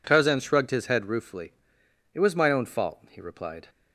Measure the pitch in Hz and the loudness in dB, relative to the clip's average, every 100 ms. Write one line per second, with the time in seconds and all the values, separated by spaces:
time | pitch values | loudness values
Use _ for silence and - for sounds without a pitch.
0 | - 151 147 135 - 143 131 127 - 120 | 4 4 4 0 2 0 2 -4 0 -2
1 | 101 113 - 92 82 _ _ _ _ _ | 0 -6 -6 -14 -14 _ _ _ _ _
2 | _ - 202 170 151 139 117 - 90 - | _ 0 0 2 2 2 -2 -4 -4 -6
3 | _ - 87 - 85 82 - _ _ | _ -16 -16 -10 -12 -12 -18 _ _